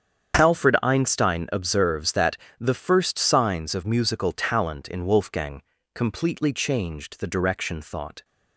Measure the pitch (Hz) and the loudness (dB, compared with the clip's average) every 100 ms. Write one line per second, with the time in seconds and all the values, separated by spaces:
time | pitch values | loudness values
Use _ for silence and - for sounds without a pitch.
0 | _ _ _ - 160 170 139 117 123 135 | _ _ _ 4 4 6 4 4 2 2
1 | 127 - 101 85 85 98 92 101 90 78 | 2 2 2 2 -2 -4 0 2 2 0
2 | - - 82 - - _ 120 123 - 185 | -2 2 0 0 -20 _ -4 -2 2 2
3 | 175 - - 143 113 87 80 95 92 117 | 2 -2 2 2 2 -2 -4 -4 0 0
4 | 113 113 92 - - 117 85 73 - 90 | 0 0 -2 -2 -2 0 -2 -6 -10 -6
5 | 90 107 - 85 73 71 _ _ _ - | 2 2 2 -6 -6 -10 _ _ _ -4
6 | 117 - 170 - 147 123 - 131 85 76 | -4 -2 -4 -2 -2 -2 -2 -2 -2 -8
7 | - - 87 92 92 92 - 80 - 82 | -12 -10 -4 0 0 -2 -6 -8 -8 -10
8 | 76 - _ _ _ | -10 -14 _ _ _